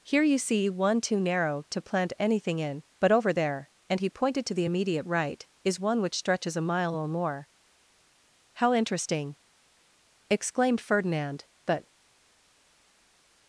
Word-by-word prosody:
Here 290 +1 +4
you 285 -3 +5
see 220 -5 +2
one 195 +3 +2
too 220 -2 +1
narrow 175 -6 0
to 185 - -4
plant 185 0 -1
anything 205 -5 +1
in, 150 -1 -5 0.2
but 190 - +5
over 220 -3 +6
there," 150 -5 -2 0.2
and 185 0 +1
he 195 0 0
pointed 265 +4 -1
to 205 - -2
the 180 -2 +1
immediate 175 -3 0
right, 170 -4 -2 0.2
"is 190 -1 +2
one 220 +4 +1
which 180 -4 -1
stretches 185 -2 0
a 165 - -1
mile 170 -1 0
or 155 -1 -3
more." 155 -3 -4 1.0
"How 245 0 +3
interesting!" 170 -10 -1 0.9
exclaimed 245 +3 +2
Ferdinand. 160 -9 -1 0.2
"But - - -1
185 Hz, 145 wpm, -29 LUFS, 165-215 Hz, 1.0 s, over